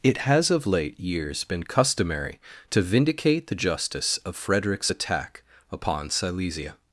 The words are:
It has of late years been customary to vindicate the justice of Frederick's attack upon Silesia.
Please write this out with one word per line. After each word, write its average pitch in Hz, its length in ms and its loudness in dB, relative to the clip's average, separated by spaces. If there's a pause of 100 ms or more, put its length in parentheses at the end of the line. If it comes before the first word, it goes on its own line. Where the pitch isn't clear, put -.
It 127 160 4
has 151 300 4
of 165 160 2
late 85 340 0
years 82 440 -4
been 87 180 -4
customary 85 760 0 (320)
to 107 100 4
vindicate 151 680 2
the - 80 -4
justice - 720 -2
of 92 100 -6
Frederick's 101 560 0
attack - 540 -4 (300)
upon 76 360 -2
Silesia. 87 680 -4 (180)